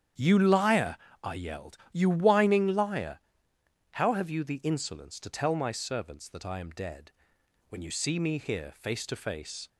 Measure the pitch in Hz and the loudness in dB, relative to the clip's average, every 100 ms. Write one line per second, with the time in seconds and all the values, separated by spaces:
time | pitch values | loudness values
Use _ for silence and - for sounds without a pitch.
0 | _ - 143 202 190 190 208 220 92 - | _ 0 4 6 8 6 6 4 2 -6
1 | - _ 104 90 85 73 73 - - 175 | -18 _ -8 -6 -6 -8 -12 -20 -10 2
2 | 185 170 202 202 208 202 196 190 202 180 | 2 6 6 6 6 4 4 0 -2 -4
3 | 80 - _ _ _ _ _ _ _ - | -6 -10 _ _ _ _ _ _ _ 0
4 | 196 208 170 160 147 143 156 151 - 82 | 0 0 -2 -4 -4 -4 -2 -2 -4 -10
5 | 71 - - - 147 160 127 113 - 127 | -14 -14 -12 -2 -2 0 -2 -4 -4 -6
6 | 80 73 - 87 95 92 85 82 92 71 | -6 -14 -14 -12 -8 -6 -8 -8 -8 -10
7 | 73 _ _ _ _ _ _ 95 82 - | -20 _ _ _ _ _ _ -12 -8 -4
8 | - 170 165 151 - 98 73 - 107 117 | -2 -2 -2 -2 -4 -4 -6 -10 -6 -6
9 | - - - 80 - - - | -6 -8 -6 -8 -10 -14 -14